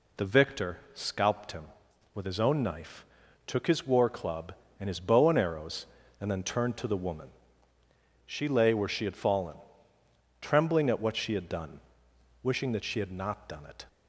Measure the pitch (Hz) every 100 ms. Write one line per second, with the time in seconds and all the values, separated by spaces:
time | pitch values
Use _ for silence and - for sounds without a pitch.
0 | _ - 98 123 - - 92 85 - -
1 | - - 104 104 - 82 76 - _ _
2 | _ 107 95 92 113 151 110 80 - -
3 | - _ _ _ - 127 - 160 135 123
4 | 120 - 90 80 85 - _ _ 101 87
5 | 92 117 156 156 90 80 80 - - -
6 | _ _ 101 95 92 120 120 113 110 98
7 | 90 78 78 - _ _ _ _ _ _
8 | _ _ - - 147 127 113 113 98 -
9 | 101 - 107 98 87 - - _ _ _
10 | _ _ _ _ - 147 160 160 143 107
11 | 110 110 - 104 87 87 78 - - _
12 | _ _ _ _ 127 127 135 110 - 113
13 | 95 92 98 101 - 78 73 - - _